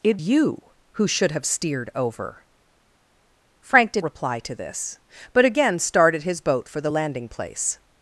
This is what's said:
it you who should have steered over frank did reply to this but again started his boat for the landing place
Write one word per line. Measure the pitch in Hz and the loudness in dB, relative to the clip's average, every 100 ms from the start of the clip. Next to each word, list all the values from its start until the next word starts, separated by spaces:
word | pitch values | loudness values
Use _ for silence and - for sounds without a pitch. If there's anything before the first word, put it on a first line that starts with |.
it | 208 202 | 2 0
you | 160 285 247 - _ _ _ | 2 2 2 -2 _ _ _
who | - 208 | -2 0
should | - 185 | 2 0
have | 151 | 0
steered | - - 165 135 120 | -4 -4 -4 -4 -6
over | - 120 113 101 - _ _ _ _ _ _ _ _ _ _ _ _ | -4 -4 -4 -10 -10 _ _ _ _ _ _ _ _ _ _ _ _
frank | - 262 226 | 4 4 4
did | 214 | 0
reply | 160 - 135 120 | -4 -6 -6 -6
to | - | -8
this | 120 82 - - - _ - - | -10 -10 -10 -12 -14 _ -20 -2
but | 247 | 2
again | 254 220 262 175 | 4 4 0 0
started | - 185 165 160 | 0 4 4 4
his | 170 170 | -4 -2
boat | 160 131 - | 0 -2 -2
for | 151 | -6
the | 151 | -2
landing | 156 151 131 120 | -2 -2 -6 -10
place | - 95 - - - _ _ | -10 -10 -6 -6 -8 _ _